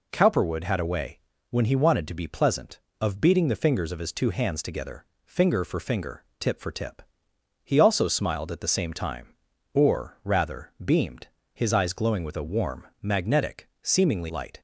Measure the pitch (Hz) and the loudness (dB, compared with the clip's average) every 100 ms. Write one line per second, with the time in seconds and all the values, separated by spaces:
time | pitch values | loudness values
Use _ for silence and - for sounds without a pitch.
0 | _ - 202 143 87 80 87 92 85 87 | _ 4 4 4 0 -2 -2 -2 0 -2
1 | 65 - _ _ _ 120 113 135 165 120 | -4 -10 _ _ _ 0 2 4 4 2
2 | 78 85 80 - 143 85 60 - _ _ | -2 -6 -8 0 0 0 -10 -20 _ _
3 | 107 98 160 185 160 107 156 117 82 82 | -4 2 4 4 2 2 0 0 -2 -4
4 | 82 - 120 92 113 78 - 78 67 62 | -6 -2 -2 0 -2 -4 -6 -8 -8 -12
5 | _ _ _ - 185 104 90 87 - 110 | _ _ _ 0 2 2 -2 -6 -4 -4
6 | 73 - _ _ 127 113 - - 62 - | -4 -10 _ _ -4 -4 -8 -8 -10 -12
7 | - _ _ _ _ _ _ 135 196 - | -20 _ _ _ _ _ _ 6 6 6
8 | 92 - 95 80 78 82 - - 85 - | 0 0 -2 -2 -6 -6 -4 -2 -4 -4
9 | 82 62 58 _ _ _ _ 135 143 69 | -6 -6 -12 _ _ _ _ 2 4 2
10 | 60 _ 98 95 78 64 - _ 90 165 | -4 _ 0 0 0 -6 -14 _ 0 2
11 | 87 64 - _ _ - 113 104 90 - | 0 -8 -20 _ _ -4 0 2 0 0
12 | 110 104 78 78 78 104 85 64 - _ | -2 0 -4 -6 -4 -2 -2 -4 -14 _
13 | 101 101 90 147 - - _ _ - - | -2 -2 0 0 0 -8 _ _ -2 2
14 | 185 98 82 80 60 - | 2 2 -2 -6 -8 -14